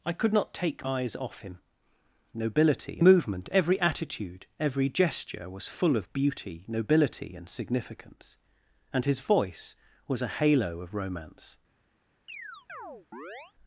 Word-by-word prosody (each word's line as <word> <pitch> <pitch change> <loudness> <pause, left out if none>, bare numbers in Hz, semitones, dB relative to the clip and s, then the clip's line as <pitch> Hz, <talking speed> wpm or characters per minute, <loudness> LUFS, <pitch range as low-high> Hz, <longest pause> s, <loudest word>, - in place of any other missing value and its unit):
I 170 - -2
could 220 +5 0
not 210 - +2
take 165 -6 -3
eyes 130 -3 -2
off 130 -2 -8
him; 90 -4 -13 0.7
nobility 130 +9 +1
movement, 160 - +6
every 185 -1 +4
attitude, 145 - -2
every 140 -3 +1
gesture 140 - -1
was 95 +2 -7
full 155 -9 +2
of 100 - -8
beauty, 135 - -2
nobility 115 - +1
and 90 0 -13
significance, 125 -1 -7 0.6
and 130 - +1
his 140 -2 +1
voice 135 - 0 0.3
was - - -2
a - - -1
halo 130 - +2
of 90 +2 -12
romance. 90 -6 -8
130 Hz, 125 wpm, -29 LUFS, 95-155 Hz, 0.7 s, movement